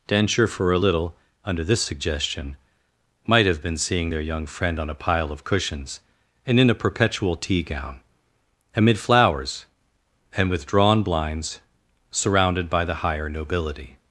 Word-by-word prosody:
Densher 105 +2 +3
for 95 -2 -1
a 90 - +3
little, 85 -3 +1 0.3
under 85 -2 -3
this 115 +5 +1
suggestion, 70 -1 -3 0.7
might 115 -1 +6
have 90 -5 +1
been 80 0 -5
seeing 85 +1 -1
their 80 -1 -3
young 80 0 -5
friend 85 +2 -4
on 80 -2 -5
a 80 - -7
pile 80 -1 -1
of 75 -1 -11
cushions 70 -3 -3 0.5
and 120 0 +4
in 130 -1 +7
a 115 - +3
perpetual 110 -5 0
tea 85 +1 -2
gown, - - -9 0.8
amid 110 0 +5
flowers 100 - +3 0.7
and 95 -2 +1
with 85 -5 -3
drawn 105 +3 +4
blinds, 80 -3 -4 0.5
surrounded 90 -3 +2
by 85 0 +1
the 85 -1 -3
higher 75 -2 -3
nobility. 80 -1 -6
85 Hz, 155 wpm, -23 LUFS, 80-100 Hz, 0.8 s, in